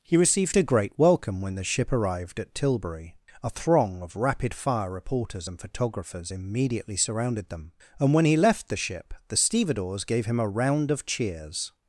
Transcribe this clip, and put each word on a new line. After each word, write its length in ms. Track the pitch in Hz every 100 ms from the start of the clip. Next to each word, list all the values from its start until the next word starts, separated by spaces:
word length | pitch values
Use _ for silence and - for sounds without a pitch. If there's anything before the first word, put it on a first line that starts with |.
He 140 | - 170
received 400 | 175 202 185 208
a 60 |
great 340 | 139 117 101 -
welcome 440 | 160 175 - 95
when 140 | 95
the 80 | 95
ship 280 | 92 - 123
arrived 480 | 127 101 90 87 -
at 140 | 98
Tilbury. 640 | - 139 120 90 80 82 - - -
A 60 | 120
throng 520 | - - 165 107 90
of 140 | 87
rapid 380 | 98 131 - 123
fire 380 | - 139 117 95
reporters 560 | 92 - 131 113 95
and 160 | 90 87
photographers 720 | - - 120 101 87 90 82
immediately 680 | 95 95 113 135 113 - 98
surrounded 520 | - 110 123 110 90
them, 240 | 85 78 _ - -
and 140 | 139
when 120 | 151
he 120 | 160 156
left 320 | 214 - -
the 80 | 101
ship 360 | - 87 - - _
the 80 | 107
stevedores 680 | - 226 196 107 92 98
gave 220 | - 117
him 140 | 113 117
a 80 | 110
round 440 | 101 131 147 147
of 140 | 147
cheers. 680 | - - 110 80 78 - - _